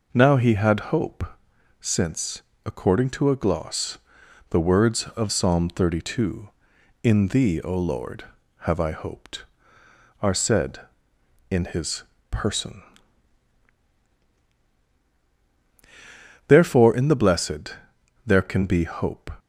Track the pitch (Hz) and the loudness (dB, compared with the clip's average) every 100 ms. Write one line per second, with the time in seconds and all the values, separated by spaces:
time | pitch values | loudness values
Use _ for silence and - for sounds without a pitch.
0 | _ 123 135 139 120 104 107 107 - 156 | _ 2 4 4 2 2 2 0 -2 -4
1 | 98 _ - - _ _ _ _ - - | -4 _ -12 -12 _ _ _ _ -6 -2
2 | 85 - - - _ _ - - 101 95 | -2 -4 -10 -12 _ _ -14 -2 0 2
3 | 131 - 143 131 101 82 - - - - | 0 -2 -2 0 -2 -2 -6 -10 -10 -12
4 | _ _ - - _ 87 82 92 113 113 | _ _ -20 -20 _ -2 2 4 2 0
5 | - - 104 - 95 87 87 - 87 82 | -10 -6 -4 -2 0 0 -2 0 -2 -2
6 | - - 101 95 101 _ _ _ _ _ | -6 -4 -4 -4 -16 _ _ _ _ _
7 | 117 104 98 131 123 80 78 92 85 64 | 2 2 2 2 0 0 -4 -4 -2 -4
8 | 60 - - _ _ _ - 82 80 - | -8 -14 -20 _ _ _ -4 -2 -4 -6
9 | 90 - - - - _ _ _ _ _ | -12 -14 -16 -18 -18 _ _ _ _ _
10 | _ _ 101 92 - 104 67 - - _ | _ _ -2 -2 0 0 0 -10 -20 _
11 | _ _ _ _ _ 92 87 90 78 - | _ _ _ _ _ -4 -2 -6 -6 -10
12 | - _ _ - 107 - - - - _ | -14 _ _ -4 -4 -4 -10 -16 -20 _
13 | _ _ _ _ _ _ _ _ _ _ | _ _ _ _ _ _ _ _ _ _
14 | _ _ _ _ _ _ _ _ _ _ | _ _ _ _ _ _ _ _ _ _
15 | _ _ _ _ _ _ _ _ _ - | _ _ _ _ _ _ _ _ _ -20
16 | - - - - - 147 175 127 117 120 | -20 -20 -20 -20 6 6 6 6 6 4
17 | 143 135 101 85 - 78 - - _ _ | 0 2 4 2 -2 -8 -10 -18 _ _
18 | _ _ 113 95 - 95 95 87 82 - | _ _ 2 2 2 -2 2 0 0 -4
19 | 85 - - - | -6 -6 -14 -16